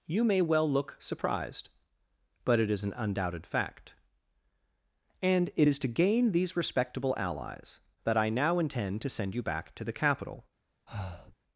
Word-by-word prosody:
You 200 +9 +1
may 200 -5 +4
well 155 -2 +3
look 140 0 -1
surprised; - - -4 0.8
but 120 -2 +5
it 110 -2 +2
is 105 -1 0
an 100 -1 -2
undoubted 95 -7 -3
fact; - - -4 1.3
and 185 -1 +3
it 150 - +7
is 145 -1 +4
to 140 - 0
gain 205 - +3
these 180 +1 +1
respectable 130 -4 0
allies 85 -6 -6 0.2
that 115 0 +1
I 110 0 +3
now 150 +10 +2
intend 120 - -1
to 140 - -2
send 100 -6 -2
you 120 +1 -3
back 80 0 -4
to - - -8
the - - -4
capital. - - -1
130 Hz, 155 wpm, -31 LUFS, 105-170 Hz, 1.3 s, it